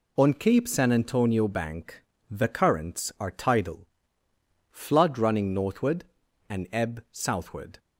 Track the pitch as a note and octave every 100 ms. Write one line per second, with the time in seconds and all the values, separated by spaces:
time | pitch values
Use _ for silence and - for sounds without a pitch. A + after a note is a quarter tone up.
0 | _ - C#3 C#3+ A3 A#3+ A#3+ - B2+ A#2+
1 | A#2 B2 A#2+ A2+ G#2+ G2+ D#2+ E2 - -
2 | _ _ _ G2+ A2+ - F#3 F2 E2 -
3 | - - G2 - - A#2 F2 D#2 - _
4 | _ _ _ _ _ _ _ - - D3
5 | E3+ A#2+ A2 A2 G2 F#2+ G2 - C3 F3
6 | - _ _ _ _ G2 F2+ A2 A#2 A#2
7 | _ - - G2 - D2 C#2 - _